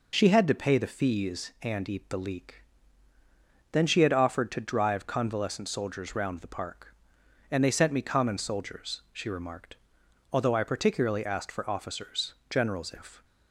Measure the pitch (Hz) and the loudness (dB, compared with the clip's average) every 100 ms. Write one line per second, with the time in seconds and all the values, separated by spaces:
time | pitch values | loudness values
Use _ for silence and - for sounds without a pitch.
0 | _ - 208 220 170 - 139 131 - - | _ 4 6 8 4 0 2 2 0 0
1 | 135 107 98 87 - _ 117 104 95 98 | 0 0 -4 -6 -12 _ -6 -4 -4 -6
2 | - 95 95 90 - - _ _ _ _ | -6 -6 -6 -8 -12 -20 _ _ _ _
3 | _ _ _ _ _ _ _ 151 160 180 | _ _ _ _ _ _ _ 2 4 6
4 | 151 131 127 - 113 - 110 117 104 101 | 6 6 4 2 -2 -4 -2 2 2 0
5 | - 127 117 107 101 - 101 - 101 95 | -2 -2 -2 -2 -4 -6 -8 -6 -6 -8
6 | 90 110 98 87 - - 87 - - _ | -6 -4 -4 -6 -10 -8 -8 -10 -20 _
7 | _ _ _ _ _ 139 135 - 160 139 | _ _ _ _ _ 2 2 4 2 2
8 | - 135 123 101 - 101 92 - - - | 0 0 0 -2 -4 -6 -6 -14 -12 -12
9 | _ - 110 90 87 82 - - _ _ | _ -10 -8 -6 -8 -12 -16 -20 _ _
10 | _ _ _ 131 123 117 107 131 214 - | _ _ _ 2 4 2 0 2 2 2
11 | 120 104 104 95 - - 107 98 - - | 0 0 -2 -4 -4 -8 -4 -4 -6 -10
12 | 107 - - - _ 135 113 92 80 - | -8 -6 -6 -10 _ 0 0 -2 -8 -14
13 | - - _ _ _ | -18 -20 _ _ _